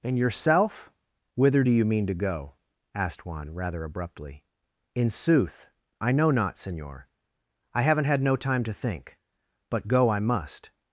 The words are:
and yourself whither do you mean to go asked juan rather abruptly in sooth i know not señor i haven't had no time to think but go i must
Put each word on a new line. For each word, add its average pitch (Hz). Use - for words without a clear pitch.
and 127
yourself 156
whither 135
do 127
you 117
mean 107
to 95
go 87
asked 92
juan 78
rather 85
abruptly 76
in 120
sooth -
i 123
know 151
not 113
señor 73
i 120
haven't 147
had 139
no 135
time 131
to 110
think -
but 107
go 127
i 104
must 104